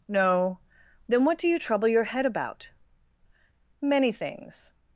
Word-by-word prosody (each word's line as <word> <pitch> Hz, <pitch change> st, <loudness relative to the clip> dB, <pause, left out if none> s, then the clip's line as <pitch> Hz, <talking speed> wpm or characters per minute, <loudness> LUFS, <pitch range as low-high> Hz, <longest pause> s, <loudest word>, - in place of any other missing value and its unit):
No? 185 Hz, -2 st, +2 dB, 0.5 s
Then 245 Hz, +3 st, +4 dB
what 325 Hz, +2 st, +3 dB
do 345 Hz, -, -1 dB
you 340 Hz, 0 st, +3 dB
trouble 225 Hz, -6 st, +1 dB
your 230 Hz, 0 st, +4 dB
head 255 Hz, +5 st, -2 dB
about?'' 365 Hz, -, -4 dB, 1.1 s
Many 280 Hz, -3 st, +3 dB
things.' 215 Hz, -, -9 dB
230 Hz, 135 wpm, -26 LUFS, 210-280 Hz, 1.1 s, Then